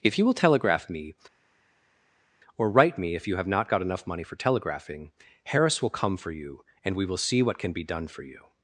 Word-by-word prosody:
If - - +3
you 200 - +4
will 255 - +5
telegraph 160 - +3
me, 80 -2 -10 1.4
or 110 -2 +1
write 135 +10 +6
me 85 -2 -3
if 85 +4 -7
you 95 -3 -2
have 95 0 -3
not 95 0 0
got - - +2
enough 90 0 -5
money 85 -2 -7
for - - -14
telegraphing, 75 0 -3 0.3
Harris 155 +3 +3
will - - -1
come 100 -4 -2
for 80 -2 -9
you, 70 -3 -13 0.2
and 95 0 -3
we 95 - 0
will 90 -1 -5
see 125 +6 +2
what 120 -1 +1
can 85 - -4
be 85 -1 -7
done 80 0 -6
for - - -14
you. 65 -1 -19
95 Hz, 220 wpm, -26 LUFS, 80-120 Hz, 1.4 s, write